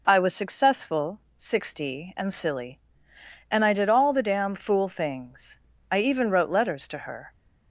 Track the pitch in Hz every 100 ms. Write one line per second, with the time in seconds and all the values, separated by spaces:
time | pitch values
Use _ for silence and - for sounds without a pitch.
0 | - 196 180 - 196 - 269 262 - 156
1 | 147 208 _ - - 220 - - 143 131
2 | 175 - 196 - 165 135 123 131 _ _
3 | _ - - - _ 214 214 202 202 233
4 | 285 269 214 196 202 190 - 196 190 -
5 | 151 131 123 127 - - _ _ _ 196
6 | 240 254 233 185 156 185 226 143 - 143
7 | 131 120 - _ _ _ _